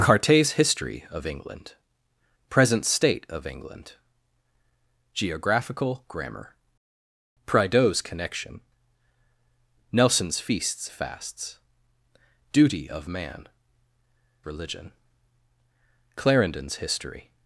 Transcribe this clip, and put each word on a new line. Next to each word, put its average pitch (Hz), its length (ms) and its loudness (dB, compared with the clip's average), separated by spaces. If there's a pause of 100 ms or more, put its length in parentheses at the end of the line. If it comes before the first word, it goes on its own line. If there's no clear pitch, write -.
Carte's - 520 4
History - 580 0
of 80 160 -8
England. - 480 -12 (760)
Present 117 380 4
State - 420 2
of 82 160 -10
England. - 480 -14 (1200)
Geographical 117 960 -2
Grammar. 60 480 -10 (920)
Prideaux's 107 560 4
Connection. - 600 -10 (1300)
Nelson's 110 480 4
Feasts - 500 -4
Fasts. - 720 -10 (920)
Duty 135 400 4
of 76 160 -8
Man. 90 400 -10 (1000)
Religion. 76 460 -10 (1200)
Clarendon's 90 600 0
History. - 560 -8 (140)